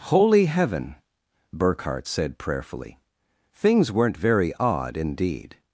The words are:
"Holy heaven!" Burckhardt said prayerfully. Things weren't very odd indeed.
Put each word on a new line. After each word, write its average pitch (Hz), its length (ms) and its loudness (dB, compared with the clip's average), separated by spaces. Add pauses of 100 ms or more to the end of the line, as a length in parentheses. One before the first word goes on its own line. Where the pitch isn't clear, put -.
"Holy 202 400 4
heaven!" 107 500 -2 (580)
Burckhardt 78 540 -2
said 71 320 -4
prayerfully. 65 600 -8 (560)
Things 202 380 2
weren't 113 260 2
very 95 420 2
odd 69 360 -2
indeed. 78 640 -4 (140)